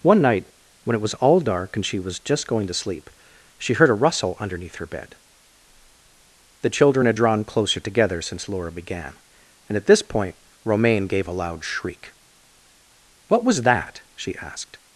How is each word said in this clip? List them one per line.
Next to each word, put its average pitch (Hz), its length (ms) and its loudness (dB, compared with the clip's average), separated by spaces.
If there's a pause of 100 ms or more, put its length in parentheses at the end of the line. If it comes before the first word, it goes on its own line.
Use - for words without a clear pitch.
One 202 180 6
night, 120 280 2 (360)
when 120 120 0
it 107 60 -2
was 107 140 -2
all 151 240 4
dark 95 360 -2
and 101 100 -4
she - 140 -4
was 90 180 -8
just - 300 -4
going 110 180 -2
to 90 80 -8
sleep, - 380 -8 (480)
she - 140 -4
heard 135 160 4
a 107 120 2
rustle 120 380 0
underneath 92 380 -8
her 82 100 -10
bed." 62 280 -14 (1500)
The 117 80 0
children 135 340 4
had 113 140 2
drawn 110 280 2
closer - 360 -2
together 98 420 0
since - 260 -10
Laura 90 240 -6
began, 85 420 -12 (540)
and 104 80 -6
at 101 120 -2
this 208 160 6
point 98 320 -4 (280)
Romaine 110 440 2
gave 95 200 -2
a 90 120 -6
loud 85 260 -8
shriek. - 480 -10 (1120)
"What 226 160 2
was 202 200 0
that?" 117 400 0 (120)
she - 220 -8
asked. - 400 -16 (180)